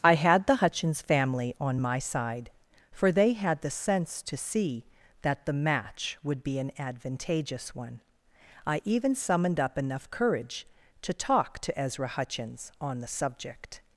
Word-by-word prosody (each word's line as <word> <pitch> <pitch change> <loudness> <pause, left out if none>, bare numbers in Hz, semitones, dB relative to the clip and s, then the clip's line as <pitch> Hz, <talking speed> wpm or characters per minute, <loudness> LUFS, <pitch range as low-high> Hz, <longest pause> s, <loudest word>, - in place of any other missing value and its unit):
I 170 0 +11
had 170 +4 +6
the 275 - +7
Hutchins 165 - +2
family 130 -4 +2
on 130 -2 0
my 125 0 +1
side, 120 -2 -4 0.4
for 190 -1 +4
they 200 +6 +6
had 170 -9 0
the 150 - -3
sense 185 +2 0
to 145 - -6
see 140 - -2 0.4
that 140 -2 0
the 155 - -1
match 145 +1 0
would 145 -3 -3
be 135 -1 -2
an 135 +1 -4
advantageous 130 +2 -4
one; 120 -1 -11 0.6
I 150 0 0
even 245 +5 +2
summoned 180 - +2
up 130 -2 0
enough 135 -1 -4
courage 225 - -1 0.3
to - - -3
talk - - +2
to - - -4
Ezra 135 -1 -2
Hutchins 125 -3 -6
on 135 -5 -5
the 120 - -10
subject. 135 0 -6
140 Hz, 160 wpm, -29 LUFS, 130-170 Hz, 0.6 s, I